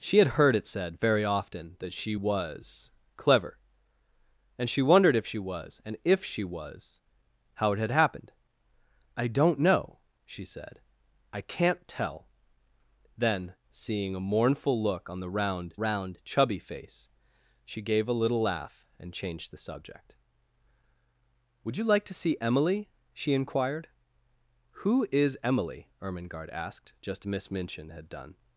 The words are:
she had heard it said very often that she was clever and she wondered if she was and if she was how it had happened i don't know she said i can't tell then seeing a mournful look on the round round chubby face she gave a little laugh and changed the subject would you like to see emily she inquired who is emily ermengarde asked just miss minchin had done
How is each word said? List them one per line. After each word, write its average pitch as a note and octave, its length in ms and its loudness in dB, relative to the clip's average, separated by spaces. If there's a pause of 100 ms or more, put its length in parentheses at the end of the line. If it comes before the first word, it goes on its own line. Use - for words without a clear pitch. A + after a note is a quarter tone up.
she - 140 4
had D#3 120 8
heard C#3 260 6
it G2+ 100 2
said F2 340 -6
very G#2+ 240 4
often F#2 540 -2
that F2+ 160 -8
she G#2+ 220 -4
was G2 760 -4 (260)
clever A#2 420 4 (1000)
and B2 120 -4
she - 120 0
wondered D#3 360 8
if A2 100 0
she A2 120 -6
was F#2 460 -8
and G#2+ 200 -8
if F#3 180 4
she - 220 -4
was E2 560 -10 (540)
how G#2+ 180 2
it G2+ 60 0
had A2 120 -2
happened D3 400 0 (840)
i A#2+ 100 -2
don't C3+ 320 2
know D3+ 400 2 (260)
she - 200 -12
said - 340 -14 (540)
i G#2 80 -8
can't - 480 0
tell D#2 400 -6 (880)
then G2+ 400 0 (140)
seeing G2+ 440 -4
a F#2 60 -6
mournful A#2 600 2
look G2+ 280 -2
on F2+ 100 -8
the F#2 100 -6
round F#2 460 -4
round G2+ 500 -4
chubby A#2+ 340 2
face - 500 -14 (540)
she - 180 -10
gave G#2+ 260 2
a A#2+ 140 2
little A2+ 200 4
laugh E2+ 560 -2
and F2 160 -12
changed E2+ 380 -8
the D2+ 60 -16
subject - 600 -14 (1500)
would C#3 140 -6
you A3 60 -2
like G#3 220 4
to F#3 100 -10
see D#3+ 260 2
emily D3+ 480 2 (240)
she - 200 -2
inquired C3+ 560 -2 (920)
who A#3+ 300 2
is C#3 320 2
emily G2+ 480 -2 (100)
ermengarde F2 480 -8
asked - 500 -10
just G2 280 -8
miss G2 240 -4
minchin F2+ 380 -6
had D#2+ 220 -14
done C#2+ 260 -14 (200)